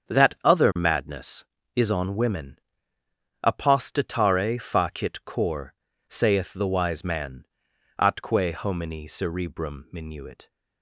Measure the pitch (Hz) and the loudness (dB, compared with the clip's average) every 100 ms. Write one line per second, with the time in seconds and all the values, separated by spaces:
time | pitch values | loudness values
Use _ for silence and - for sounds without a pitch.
0 | _ 120 139 - - 175 127 90 85 76 | _ 4 4 6 4 6 4 4 2 0
1 | 73 69 - - - _ _ - 107 95 | -4 -6 -4 -4 -6 _ _ -2 0 0
2 | 92 98 120 90 69 - _ _ _ _ | -2 -2 -2 -2 -8 -16 _ _ _ _
3 | _ _ _ _ 117 - 143 139 - - | _ _ _ _ -2 0 2 2 2 -2
4 | - 123 104 92 104 120 - 98 87 - | -2 0 2 2 0 -4 0 0 0 -2
5 | 98 - - - 95 76 67 _ _ _ | -6 -6 -8 -2 -2 -2 -8 _ _ _
6 | _ - 113 101 92 92 98 92 87 82 | _ 0 2 2 0 -4 0 2 0 -2
7 | 90 80 69 65 - _ _ _ _ - | -4 -4 -6 -12 -18 _ _ _ _ 0
8 | 98 - - 110 90 78 104 90 82 80 | 0 0 -2 0 0 -2 -4 -4 -4 -6
9 | 78 - 90 87 87 76 78 71 69 85 | -8 -4 -4 -2 -6 -6 -8 -8 -12 -10
10 | 80 78 65 - - _ _ _ | -10 -10 -12 -16 -20 _ _ _